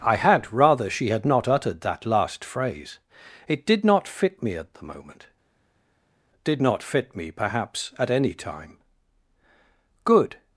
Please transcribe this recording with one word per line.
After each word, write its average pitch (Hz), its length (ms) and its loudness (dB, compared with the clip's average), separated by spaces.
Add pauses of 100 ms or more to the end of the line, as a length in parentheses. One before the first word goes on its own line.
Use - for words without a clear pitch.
I 113 120 2
had 170 360 2
rather 123 380 4
she 117 200 -4
had 107 160 -2
not 135 220 2
uttered 120 340 -2
that 92 260 -6
last 107 360 0
phrase. 101 540 -8 (500)
It 147 200 -4
did 214 180 2
not 202 220 4
fit - 340 -4
me 104 140 -4
at 82 180 -12
the - 120 -18
moment, 73 420 -18 (1160)
did 147 180 0
not 123 220 2
fit - 340 -4
me, 85 140 -8
perhaps, 104 680 -6
at 123 120 0
any 127 240 0
time. 78 440 -14 (1300)
Good! 226 320 4 (200)